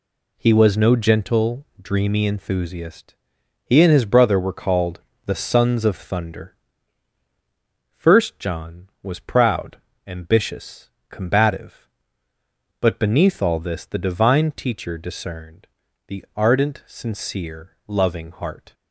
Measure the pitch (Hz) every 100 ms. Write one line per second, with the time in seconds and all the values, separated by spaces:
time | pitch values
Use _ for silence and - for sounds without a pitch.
0 | _ _ _ _ 117 110 110 101 110 123
1 | 110 110 - 113 113 123 - - - 98
2 | 101 104 104 101 - 92 87 87 82 -
3 | _ _ _ _ _ _ _ 135 170 147
4 | 107 120 120 98 92 - - 90 87 87
5 | _ _ - 98 - 120 120 120 107 95
6 | - 90 82 82 - _ _ _ _ _
7 | _ _ _ _ _ _ _ _ _ _
8 | 160 208 - _ 101 82 80 85 92 _
9 | 98 87 - 123 120 92 - - _ _
10 | - 90 85 113 - - - - _ _
11 | _ - 90 101 110 90 85 _ _ _
12 | _ _ _ _ _ _ _ _ 117 -
13 | 104 117 190 - 90 82 85 82 - 98
14 | 95 90 113 143 160 - 131 110 - 82
15 | 87 - 92 82 80 80 _ _ _ _
16 | _ 98 - - 110 131 143 143 _ -
17 | 117 104 - 98 82 80 80 _ - 101
18 | 95 82 82 - 85 76 - _ _